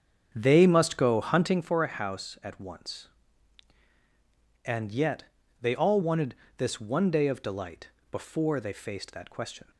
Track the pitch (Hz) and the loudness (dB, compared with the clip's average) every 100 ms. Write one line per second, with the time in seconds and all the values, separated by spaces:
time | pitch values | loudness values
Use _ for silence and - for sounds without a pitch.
0 | _ _ _ 117 120 156 185 170 160 - | _ _ _ -2 6 8 8 6 4 2
1 | 127 113 - 160 175 185 - 165 151 - | 2 2 2 2 2 0 0 -2 -2 -4
2 | 101 95 - - 104 90 95 82 - - | -6 -6 -12 -12 -14 -12 -14 -14 -14 -16
3 | - _ _ _ _ - _ _ _ _ | -18 _ _ _ _ -20 _ _ _ _
4 | _ _ _ _ _ _ - 117 107 110 | _ _ _ _ _ _ -6 -6 -4 -2
5 | 156 127 - _ _ _ 120 127 175 208 | -2 -4 -12 _ _ _ -4 0 2 2
6 | 165 160 139 - - - 123 - 107 143 | 2 0 -2 -6 -20 -4 -4 -4 -4 0
7 | 196 160 143 127 113 98 90 80 - _ | 2 2 0 0 -6 -6 -8 -12 -20 _
8 | _ 101 - 160 156 143 107 - - 98 | _ -10 -6 -2 0 0 -4 -8 -8 -10
9 | - - 87 - 117 - - | -10 -14 -12 -10 -10 -10 -20